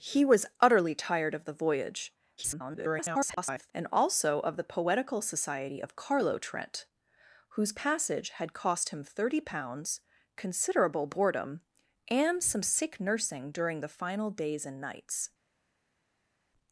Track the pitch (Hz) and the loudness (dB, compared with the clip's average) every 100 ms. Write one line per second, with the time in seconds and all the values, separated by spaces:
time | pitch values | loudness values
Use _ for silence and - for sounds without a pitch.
0 | - 277 277 226 - _ 247 220 170 147 | 2 4 8 6 6 _ 8 8 6 -2
1 | - 170 156 151 - 147 160 139 - - | 0 0 0 -2 -8 0 2 2 0 -8
2 | - _ _ - - 185 - - - 160 | -12 _ _ -8 -6 -6 -8 -4 -2 -2
3 | 180 277 277 - 170 127 - 165 165 196 | 0 0 0 -2 -4 -6 -6 -8 0 2
4 | 311 - 151 147 - 156 - - 170 208 | 4 4 2 2 0 -4 -4 0 2 2
5 | 262 220 - 156 - 143 139 139 - - | 0 -4 -4 -4 -4 -4 -6 -8 -10 -12
6 | - 277 165 - - - - - - _ | -2 2 2 0 -4 -8 -8 -12 -14 _
7 | _ _ - - _ - 208 - 285 311 | _ _ -20 -20 _ -2 -2 0 -2 0
8 | - 147 - - 165 - 190 175 - 156 | 0 -2 -4 -6 -8 -2 0 0 -2 -6
9 | 143 - 233 311 302 160 131 131 156 - | -8 -4 0 0 -2 -8 -6 -8 -8 -8
10 | _ _ _ - 190 175 - 381 180 156 | _ _ _ -8 -6 -2 0 4 4 2
11 | 147 165 196 135 - 156 _ _ _ _ | -2 2 2 2 -4 -8 _ _ _ _
12 | - 247 311 359 - 214 175 - - - | -2 2 2 2 0 0 0 0 -2 -4
13 | 190 220 - 143 139 160 170 156 151 - | -2 0 -2 -6 -8 -2 -2 -2 -8 -6
14 | 180 202 214 208 151 151 147 135 139 - | -4 -2 -4 -2 -2 -2 -6 -8 -8 -10
15 | - - - _ _ _ _ _ _ _ | -8 -6 -6 _ _ _ _ _ _ _
16 | _ _ _ _ _ _ _ | _ _ _ _ _ _ _